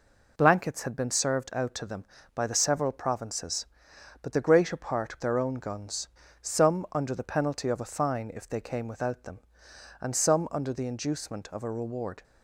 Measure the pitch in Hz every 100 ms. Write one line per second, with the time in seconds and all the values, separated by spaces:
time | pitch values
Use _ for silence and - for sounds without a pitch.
0 | _ _ _ - 151 185 160 - 131 117
1 | 123 - 139 135 123 127 127 - 117 101
2 | - - - - 117 113 - 147 143 -
3 | 131 120 110 - 82 - - _ - -
4 | - - 135 139 143 165 175 160 - 120
5 | 110 - 120 123 131 131 110 101 104 -
6 | - - - - - - 160 180 185 151
7 | 135 120 - 156 143 139 127 117 113 -
8 | 147 123 110 - - 117 - 120 117 107
9 | 123 123 - 95 _ _ - - - -
10 | 127 123 - 156 170 147 131 127 123 120
11 | 147 151 - 110 - 107 117 113 117 123
12 | 110 90 - _